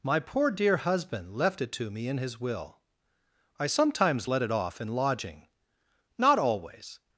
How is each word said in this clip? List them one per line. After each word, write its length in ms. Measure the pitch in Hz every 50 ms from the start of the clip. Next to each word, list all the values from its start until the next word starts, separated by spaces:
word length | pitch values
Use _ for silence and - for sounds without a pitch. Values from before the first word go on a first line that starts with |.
| -
My 160 | 135 143 160
poor 300 | - - - 269 294 285
dear 280 | 202 180 208 202 190
husband 580 | 151 - 175 185 180 156 - - 101 85 90 98
left 260 | 117 151 190 185 -
it 100 | 135 117 -
to 180 | - 120 107
me 160 | 101 110 117
in 100 | 127 139
his 220 | 127 131 127 113 110
will. 400 | 120 123 117 90 78 76 - _ _ _ _ _ _ _ _ _ _ _ _ _ _ _ _ -
I 80 | 143
sometimes 600 | 143 - - 302 302 277 - 196 175 143 120 -
let 180 | 131 127 131 123
it 80 | 107
off 300 | 113 107 92 87 - -
in 140 | 113 107 117
lodging. 520 | 123 135 139 131 110 - 92 78 78 - _ _ _ _ _ _ _ _ _ _ _ _ _ _
Not 220 | - 247 277 294 226
always. 640 | 151 123 110 98 85 76 - - - - - - _ _ _